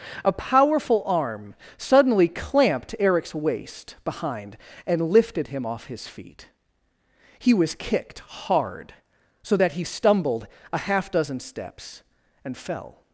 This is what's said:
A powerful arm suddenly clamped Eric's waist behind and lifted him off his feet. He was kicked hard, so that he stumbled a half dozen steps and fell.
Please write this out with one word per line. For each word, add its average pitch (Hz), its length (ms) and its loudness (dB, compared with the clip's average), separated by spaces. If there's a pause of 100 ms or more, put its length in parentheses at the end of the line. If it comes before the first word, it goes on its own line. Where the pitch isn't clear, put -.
(240)
A 196 80 4
powerful 269 720 2
arm 113 500 -4 (220)
suddenly 247 500 6
clamped 175 720 0
Eric's 185 360 0
waist 139 680 -6
behind 113 540 -8 (280)
and 165 240 0
lifted 196 380 4
him 135 180 -6
off 117 220 -8
his 120 200 -12
feet. - 400 -18 (920)
He 247 140 4
was 170 220 2
kicked - 440 -6
hard, - 760 -4 (500)
so 208 140 2
that 180 180 2
he 170 100 -6
stumbled 151 640 0 (260)
a 160 60 -2
half 196 300 -2
dozen 143 300 -2
steps - 640 -14 (400)
and 131 140 -10
fell. - 560 -10